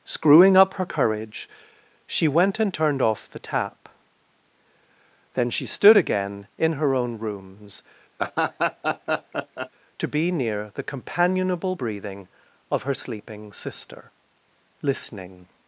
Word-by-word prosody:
Screwing 175 +5 +7
up 190 0 +7
her 185 - -2
courage, 110 -7 -2 0.6
she 160 - +1
went 180 +8 +2
and 210 -4 +1
turned 150 -4 0
off 110 -3 0
the - - -11
tap. - - -5 1.5
Then 125 -1 +1
she - - -2
stood 210 +2 +7
again 100 - 0
in 160 0 +2
her 140 -3 0
own 120 -2 -2
rooms, 100 -2 -9 2.1
to - - -2
be 160 +4 0
near 110 -9 -2
the - - -5
companionable 185 +5 -1
breathing 100 - -6 0.4
of - - 0
her 140 +1 -2
sleeping 105 -4 -9
sister, - - -9 0.7
listening. 95 -9 -5
130 Hz, 115 wpm, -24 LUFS, 105-175 Hz, 2.1 s, Screwing